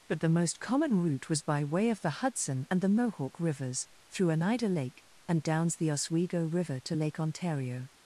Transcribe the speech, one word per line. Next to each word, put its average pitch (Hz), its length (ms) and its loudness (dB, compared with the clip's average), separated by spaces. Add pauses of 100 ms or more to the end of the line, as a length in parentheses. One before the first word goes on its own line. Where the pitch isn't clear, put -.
But 175 120 -2
the 165 100 2
most 170 300 2
common 262 420 2
route 156 280 0
was 156 120 0
by 147 220 0
way 175 260 0
of 226 120 -2
the 156 200 -2
Hudson 139 500 -2
and 185 100 2
the 190 80 2
Mohawk 202 500 0
Rivers, 139 480 -2 (220)
through 175 220 2
Oneida 208 360 2
Lake 151 360 -2 (240)
and 165 160 2
downs 160 320 2
the 160 160 0
Oswego 165 540 0
River 160 340 -2
to 165 160 -6
Lake 156 260 -2
Ontario. 135 720 -4 (160)